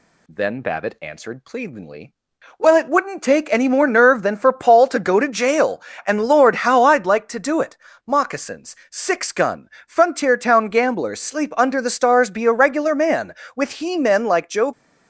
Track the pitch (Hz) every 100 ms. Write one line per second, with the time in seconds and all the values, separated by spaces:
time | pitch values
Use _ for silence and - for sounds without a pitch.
0 | _ _ _ 80 101 123 101 80 92 -
1 | 78 76 110 131 _ 262 220 110 80 73
2 | 101 _ _ _ - _ 311 320 240 339
3 | 381 381 - 294 302 226 262 262 294 226
4 | 247 254 190 208 262 254 - 233 262 247
5 | 185 190 285 202 247 302 139 87 - -
6 | - 208 226 302 254 170 240 254 254 294
7 | 185 214 - 233 214 311 - _ - _
8 | - 285 262 143 - 78 135 - _ -
9 | - 359 - - 160 80 65 - _ -
10 | 349 269 277 247 240 226 214 226 254 220
11 | 113 104 - 302 269 - 254 269 240 -
12 | 247 247 233 190 233 233 277 277 302 294
13 | 320 151 95 - - - 277 - 330 359
14 | 240 202 233 175 165 202 262 - _ _